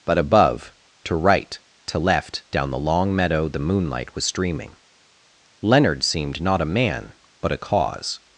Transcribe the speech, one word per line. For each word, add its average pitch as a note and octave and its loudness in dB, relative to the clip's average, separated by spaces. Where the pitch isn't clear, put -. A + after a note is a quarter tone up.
But E2+ 2
above, D#2 2
to F2 -2
right, F2 2
to - -4
left, E2 -2
down C#2 -2
the B1+ -4
long F2 0
meadow E2 0
the D2 -6
moonlight D2+ -2
was - -6
streaming. - -6
Leonard G#2 4
seemed C#2+ -4
not F#2 0
a D#2+ 0
man, F2+ -2
but - -2
a C#2+ -2
cause. - -4